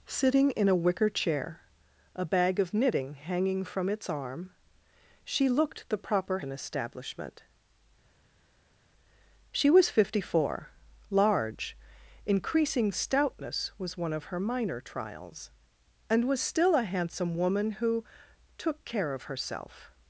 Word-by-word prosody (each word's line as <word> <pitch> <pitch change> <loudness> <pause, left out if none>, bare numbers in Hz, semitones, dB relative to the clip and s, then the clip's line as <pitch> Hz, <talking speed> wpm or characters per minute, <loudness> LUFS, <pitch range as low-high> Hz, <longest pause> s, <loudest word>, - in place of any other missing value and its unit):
Sitting 275 +1 +4
in 210 -5 +2
a 190 - +6
wicker 180 +4 +3
chair, 165 -3 -2 0.5
a 185 - -3
bag 180 +2 +2
of 190 -1 +1
knitting 210 - +1
hanging 185 +6 -1
from 185 0 -3
its 205 0 -3
arm, 145 +4 -5 0.7
she 275 - +2
looked 290 +4 0
the 215 - -1
proper 190 -2 -1
an 135 - -6
establishment. 135 - -7 2.1
She 285 - +4
was 365 +1 +9
fifty 215 -1 +3
four, 165 -5 -1 0.4
large, 195 - +1 0.5
increasing 235 - +2
stoutness 275 +7 -1
was 180 -1 -6
one 170 -2 -3
of 155 -1 -4
her 175 +1 -6
minor 235 +4 -2
trials, - - -10 0.6
and 230 +2 +3
was 270 -2 +1
still 340 +4 +3
a 260 - +4
handsome 180 -3 -2
woman 200 +5 +1
who 230 +1 -1 0.5
"took 310 -2 -4
care 190 - -2
of 130 - -9
herself." 135 -2 -7
195 Hz, 130 wpm, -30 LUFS, 175-235 Hz, 2.1 s, was